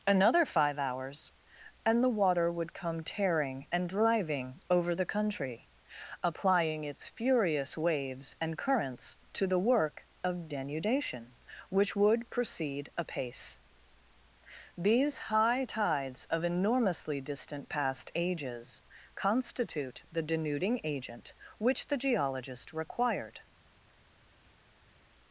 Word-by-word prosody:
Another 210 - +6
five 145 -3 +2
hours, 135 +1 -2 0.5
and 230 +2 +4
the 250 -3 +2
water 180 -4 +3
would 170 -1 -5
come 165 -3 -5
tearing 155 -8 -1
and 175 0 0
driving 175 - +1
over 175 -1 +2
the 185 - 0
country, 205 - -3 0.5
applying 170 -3 +2
its 145 -1 -2
furious 190 - +1
waves 140 -5 0
and 160 -1 -2
currents 220 - 0 0.2
to 195 - +1
the 185 -1 +2
work 210 -7 +2 0.2
of 180 -2 -3
denudation, 145 - -3 0.4
which 195 +2 +3
would 215 +4 +4
proceed 150 - 0
apace. 130 -7 0 1.2
These 235 +11 +5
high 230 +4 +2
tides 140 - -1
of 165 +1 0
enormously 180 - +2
distant 145 +1 -3
past 135 -3 +1
ages 135 -9 -2 0.3
constitute 205 - -1
the 165 0 -2
denuding 160 +8 -1
agent 135 -6 -6 0.3
which 250 +5 +2
the 285 - -1
geologist 135 - -1
required. 160 +10 -2
170 Hz, 105 wpm, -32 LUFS, 145-210 Hz, 1.2 s, Another